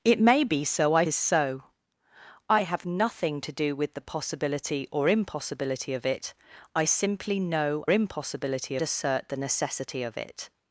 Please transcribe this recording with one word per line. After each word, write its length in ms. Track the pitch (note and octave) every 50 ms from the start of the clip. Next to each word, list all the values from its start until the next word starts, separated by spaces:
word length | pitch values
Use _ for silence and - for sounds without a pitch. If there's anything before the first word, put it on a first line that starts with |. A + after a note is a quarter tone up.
| _
It 160 | A3+ A#3 -
may 240 | A3 A#3 B3+ D4 D4+
be 220 | A#3 D#3+ C#3+ D3
so 300 | - - - D#3 D3+ D#3+
I 100 | E3 F3
is 80 | E3 D3
so: 480 | - - - F3+ D#3+ D3 C3+ C3 C3+ - _ _ _ _ _ _ _ _ _ _ - - - - - _ -
I 140 | A3 G#3+ G3
have 220 | E3 F3 E3 -
nothing 540 | F3+ F3 F#3 G#3+ A#3 - - - D#3 D3 C#3+
to 120 | - -
do 240 | C#3+ - D3+ D3 C#3+
with 180 | C3+ D3 C#3+ _
the 120 | C#3 _
possibility 840 | - - D#3 - - - C#3 D3+ C#3+ C#3+ C#3+ - - D#3 C#3 C3+ -
or 160 | - D3+ C#3
impossibility 840 | D#3+ G#3 A3 G3+ - - D3 - - D3 - C#3 C3+ C3 B2+ - - C3+
of 100 | B2 -
it; 300 | C3 C3 - - - - _ _ - - - - _ _
I 80 | E3 D#3
simply 560 | D#3+ - - - G3+ G3+ G3 - G#3 G3+ G3
know 460 | F#3+ F3 E3 D#3 D3+ D3 D3 D3+ - -
impossibility 840 | F3+ A3 A3 F#3+ - D3+ C#3+ - - C#3 - C3+ C3+ C3 - - C#3 C3
assert 480 | D#3+ D3+ - - - C#3+ C3 C3 - -
the 120 | C#3 C3
necessity 640 | C#3 C3 - - D3+ C3+ - - F3+ - - C3 B2
of 120 | A#2 G#2+
it. 360 | - - - - - - - _ _ _ _